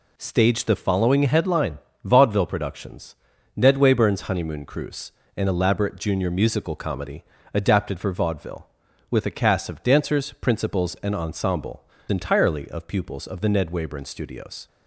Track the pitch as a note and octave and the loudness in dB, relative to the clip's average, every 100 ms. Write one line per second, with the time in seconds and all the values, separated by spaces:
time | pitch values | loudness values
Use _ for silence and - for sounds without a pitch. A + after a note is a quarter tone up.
0 | _ _ - - A2+ A2+ - G#2 - F#2 | _ _ -4 4 4 2 0 0 2 2
1 | A2+ C#3+ C#3 D#3 F3+ E3+ A2+ D2+ _ _ | 2 2 2 2 2 0 -2 -6 _ _
2 | G2 B2+ C3 G#2 F2 F2 D2 - A1+ A1 | 4 6 6 4 0 -2 -6 -8 -16 -16
3 | - _ _ _ _ - B2+ C#3 C#3 B2 | -20 _ _ _ _ 4 4 6 4 6
4 | A2 G2 - F#2 D#2+ D2+ C#2+ E2 C2+ - | 4 2 -2 -4 -2 -6 -8 -8 -8 -12
5 | - _ _ - G2 F2+ F#2 F#2+ G#2 - | -16 _ _ -4 0 2 2 2 0 -2
6 | G#2 F#2+ F2+ F2+ A2+ G#2 - D#2 D#2+ C#2 | -2 0 0 2 2 0 -4 -8 -6 -6
7 | C#2 D2+ _ _ _ G#2 G2 G#2+ - F#2+ | -8 -12 _ _ _ -2 4 2 2 -4
8 | G#2 F2+ E2+ D#2 - - - _ _ _ | -4 -2 -2 -4 -10 -14 -16 _ _ _
9 | _ A2+ G2+ - A2+ F#2+ - D#2 B2 D3 | _ -2 -2 0 2 2 -2 -4 2 2
10 | - D3 - - - A2+ A2 F#2+ F2+ - | 2 -4 -4 -4 -2 0 0 -2 -2 -4
11 | G2+ G2 E2 - G2 F2 C2+ - _ _ | -6 -4 -6 -2 -2 -2 -4 -12 _ _
12 | - F#2+ - G3+ A#2 D2+ C#2+ E2 - G2 | -2 -2 2 2 2 0 -6 -12 -6 -6
13 | - C#2 - F2 G#2 G2+ E2+ F2 D#2+ D2 | -4 -10 -10 -2 0 2 0 -2 -4 -8
14 | C#2 - C#2+ C2 - - - _ | -10 -10 -10 -10 -14 -16 -18 _